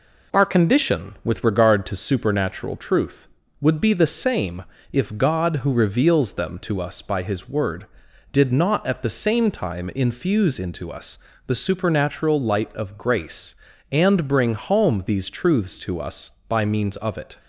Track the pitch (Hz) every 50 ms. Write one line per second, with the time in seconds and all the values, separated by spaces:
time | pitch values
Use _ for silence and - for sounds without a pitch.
0 | _ _ _ _ _ _ - - 196 - - 180 170 165 262 190 - - 98 82
1 | 90 95 - - - 117 113 - - 117 101 117 113 110 107 101 101 - 101 -
2 | - - 139 120 - 110 101 101 95 95 - - - 98 95 - - - 190 170
3 | 92 - - - - - _ _ _ _ _ _ 139 151 160 151 190 220 214 175
4 | 170 160 - - - 254 254 196 107 87 85 87 - - - - - _ - 139
5 | 117 - 107 104 131 147 160 160 165 170 160 135 113 143 131 117 113 101 98 120
6 | 139 165 170 156 127 104 - - 87 80 85 90 - - 104 95 87 85 - -
7 | - - 101 92 90 98 101 90 - - 131 147 139 95 80 90 98 _ - -
8 | - - _ - _ - - 139 139 127 123 139 170 196 214 - - 131 123 -
9 | - 113 - - - 214 226 240 233 214 - - - 87 85 87 87 92 - 135
10 | 131 120 113 - - 180 202 220 208 160 123 - 92 87 82 - 92 82 71 -
11 | - - - - - - - _ _ - 127 - - - 190 185 - 175 160 147
12 | 143 147 - - - 156 151 147 131 110 104 104 110 - - - 110 98 104 101
13 | - 120 123 98 80 76 - - - - - _ - - - _ _ _ 135 147
14 | 175 196 202 175 151 131 139 135 123 117 110 101 - - 196 220 220 170 120 98
15 | 90 - 104 98 92 - - - - 175 160 120 95 90 - - - - 92 80
16 | 71 76 - - - - _ _ _ _ 117 110 107 104 107 107 104 101 98 -
17 | - 110 98 - - - - - _